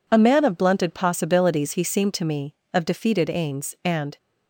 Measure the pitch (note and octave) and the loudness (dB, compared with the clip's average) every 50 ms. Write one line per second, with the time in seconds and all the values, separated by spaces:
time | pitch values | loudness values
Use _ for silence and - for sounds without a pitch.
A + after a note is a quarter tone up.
0 | _ _ A#3 A3 G#3+ A#3 C4+ D#4 D4 B3 F3 - F#3 F#3 F#3+ F#3+ F3+ E3+ _ - | _ _ 4 6 6 6 6 4 2 2 0 2 2 2 2 2 -2 -4 _ -2
1 | F#3 F3 F3 - F3 D#3+ F3 F3+ F3+ F3+ E3 D3 D3 - - F#3+ E3+ - - G3+ | -2 -2 -2 -2 -2 2 2 2 4 2 0 0 -4 -2 -4 -4 -4 -2 -2 -2
2 | G3 G3+ - - F3 D#3+ D3+ C#3+ C#3 D3 _ _ _ _ - F#3 D#3+ - F3 - | -2 -2 -2 -4 -4 -4 -4 -6 -8 -10 _ _ _ _ -4 -2 -2 -2 -6 -2
3 | - A3+ A3+ F3+ D#3+ D#3+ D#3+ F3 E3 D3 C3+ C#3 - - - _ _ F3 E3+ D#3 | -2 -2 0 0 0 -2 -2 -4 -4 -4 -6 -6 -8 -10 -14 _ _ -4 -2 -2
4 | D3 D3 - _ _ _ _ _ _ | -6 -8 -10 _ _ _ _ _ _